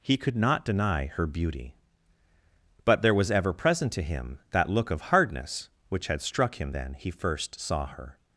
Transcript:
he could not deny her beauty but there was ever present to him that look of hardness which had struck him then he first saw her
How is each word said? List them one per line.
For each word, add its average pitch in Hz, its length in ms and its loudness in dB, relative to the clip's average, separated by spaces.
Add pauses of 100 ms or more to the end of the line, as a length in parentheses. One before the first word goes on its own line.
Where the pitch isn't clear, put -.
he 135 160 4
could 131 180 -2
not 120 300 2
deny 98 400 2
her 80 220 -2
beauty 73 480 -4 (1080)
but 113 160 6
there 110 120 6
was 101 160 4
ever 98 240 2
present 160 400 0
to 95 80 -4
him 67 380 -6 (120)
that 92 180 2
look 110 200 0
of 78 120 -2
hardness 110 680 0 (200)
which 92 180 -4
had 76 140 -2
struck - 380 -2
him 69 140 -4
then 67 280 -6
he 92 120 -6
first - 500 -4
saw 73 260 -4
her 67 320 -14 (180)